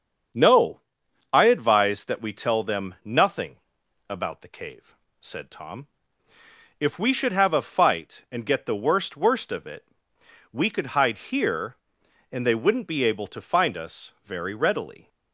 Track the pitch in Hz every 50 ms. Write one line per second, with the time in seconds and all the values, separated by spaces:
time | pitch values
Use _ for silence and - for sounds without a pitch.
0 | _ _ _ _ _ _ _ 113 147 208 254 226 113 80 - _ _ _ _ _
1 | _ _ _ _ _ _ - 139 190 226 247 175 117 117 107 104 101 101 104 101
2 | - - 113 - 113 107 101 - - 127 113 113 101 101 104 101 98 92 87 _
3 | _ 104 117 147 185 196 - - 90 71 - _ _ _ _ _ _ _ _ _
4 | _ _ 101 90 95 85 78 _ - - - - 90 78 - - _ _ _ _
5 | _ _ _ _ - - - 82 71 _ - - 80 78 90 123 143 _ _ _
6 | _ _ _ _ _ _ _ _ _ - - _ _ _ _ _ 147 143 - -
7 | 190 254 262 - - 247 185 190 196 185 160 143 - - - - 175 143 92 85
8 | 80 _ - - _ _ 127 120 110 113 139 - _ - 110 101 110 143 175 196
9 | 185 - - 139 165 226 262 220 - - 101 82 _ 78 73 - _ _ _ _
10 | _ _ _ _ _ _ - _ _ _ - 120 185 220 - - 151 127 - 147
11 | 139 123 107 - - - 254 285 240 123 85 80 92 117 - _ _ _ _ _
12 | _ _ _ _ _ _ - 127 123 123 113 113 117 185 226 254 208 - 165 143
13 | 127 113 107 98 104 92 - 113 - - - 175 185 147 - 85 80 80 - -
14 | - - _ _ _ - 95 87 85 95 104 107 131 180 208 139 92 67 - -
15 | 90 _ _ _ _ _